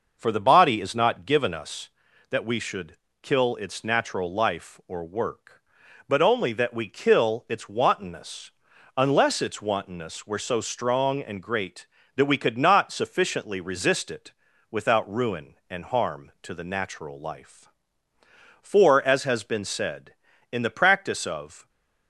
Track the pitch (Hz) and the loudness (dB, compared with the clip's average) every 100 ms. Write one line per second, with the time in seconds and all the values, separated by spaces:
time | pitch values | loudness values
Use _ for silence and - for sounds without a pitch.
0 | _ _ 117 107 110 160 170 110 92 117 | _ _ -2 0 6 6 6 2 -4 0
1 | 117 92 87 147 117 82 73 - - _ | 0 0 0 0 0 -4 -10 -16 -16 _
2 | _ _ _ 123 101 117 - 98 82 - | _ _ _ -6 -2 -4 -4 -8 -10 -18
3 | _ _ - 135 123 120 95 - 110 117 | _ _ -2 0 2 -2 -8 -8 -2 -2
4 | - 101 87 98 110 85 - - - 90 | -2 -6 -4 0 0 -2 -12 -20 -12 -10
5 | 82 101 98 - _ _ _ _ - - | -8 -4 -4 -6 _ _ _ _ -20 -20
6 | - 139 180 247 151 110 120 117 107 - | -2 2 4 4 0 -2 -2 -2 -8 -4
7 | 226 196 113 113 - 113 - 104 151 - | 4 4 4 -2 -6 -10 -6 0 0 0
8 | 95 85 - - - _ _ _ - - | -6 -14 -16 -18 -18 _ _ _ -8 -2
9 | 139 147 285 - 113 - 107 98 98 90 | 2 4 2 0 -6 -6 -4 -4 -4 -12
10 | 80 - - 104 - 117 104 - 120 127 | -12 -14 -8 -8 -2 -4 -4 -6 -2 0
11 | 135 139 - 101 90 113 92 - - _ | 0 -2 -8 -12 -4 -4 -4 -10 -20 _
12 | _ - 143 143 131 113 160 196 - - | _ 0 2 2 0 2 6 6 2 -4
13 | 113 - 185 135 110 95 87 90 143 180 | -4 0 -2 -2 -6 -8 -6 -2 0 0
14 | - 78 - _ _ _ _ 110 127 113 | -4 -12 -14 _ _ _ _ -4 2 2
15 | 101 107 120 85 69 _ _ 87 82 123 | 2 -2 -2 -4 -10 _ _ -12 -4 -2
16 | 98 73 71 _ - 87 87 95 95 - | -2 -4 -16 _ -14 -12 -8 -6 -8 -10
17 | 76 71 78 71 - - _ _ _ _ | -14 -10 -10 -12 -16 -20 _ _ _ _
18 | _ _ _ _ - _ - 202 175 135 | _ _ _ _ -20 _ 2 6 8 8
19 | 135 135 139 117 - 110 95 - 95 71 | 6 2 2 -4 -2 -6 -6 -4 -4 -6
20 | - _ _ _ _ 120 113 - 180 190 | -16 _ _ _ _ -4 -4 2 4 4
21 | - 104 95 78 76 - _ _ _ _ | 0 -6 -6 -8 -10 -20 _ _ _ _